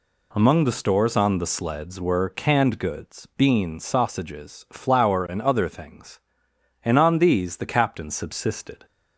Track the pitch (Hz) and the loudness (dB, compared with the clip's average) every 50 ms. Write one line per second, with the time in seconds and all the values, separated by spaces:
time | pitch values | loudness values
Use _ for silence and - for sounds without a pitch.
0 | _ _ _ _ _ _ - 104 107 123 151 170 156 127 - - - 110 95 98 | _ _ _ _ _ _ 2 4 6 6 6 6 4 2 0 0 0 2 2 2
1 | 110 117 - 113 101 104 98 87 85 - - - 90 80 78 76 80 87 92 95 | 2 2 2 2 2 2 2 0 -2 -4 -6 -6 -6 -6 -6 -6 -10 -12 -10 -6
2 | 90 87 90 90 95 92 _ - - 151 147 139 135 131 113 - - 87 73 71 | -2 0 0 0 0 -2 _ -4 0 2 2 4 2 2 0 -2 -6 -6 -6 -8
3 | - _ - - - _ _ - 127 139 127 110 92 82 78 80 - - - 127 | -14 _ -20 -20 -20 _ _ 0 2 2 2 2 0 -4 -6 -10 -8 -4 -2 -2
4 | 120 - - - 87 98 78 73 73 - - - - _ - - - 131 131 127 | -2 -2 -4 -8 -10 -8 -10 -14 -14 -16 -20 -20 -20 _ -20 -8 -2 0 2 4
5 | 120 104 98 92 90 85 90 101 117 139 131 117 92 80 - - 80 73 76 - | 4 2 2 0 -2 -4 -6 -2 0 0 2 2 0 -2 -4 -12 -16 -16 -18 -20
6 | - - - _ _ _ _ _ _ _ _ _ _ _ _ _ _ 117 120 139 | -20 -20 -20 _ _ _ _ _ _ _ _ _ _ _ _ _ _ 2 4 4
7 | 160 165 165 160 170 180 139 98 90 87 - - - - - 123 113 107 - - | 4 4 4 4 4 4 4 2 0 -4 -6 -10 -10 -4 0 0 0 0 -4 -12
8 | 80 76 - - 101 80 - - - 110 - - - - - _ - _ _ _ | -12 -10 -8 -8 -8 -8 -8 -4 -4 -4 -4 -4 -12 -16 -18 _ -20 _ _ _
9 | _ _ _ | _ _ _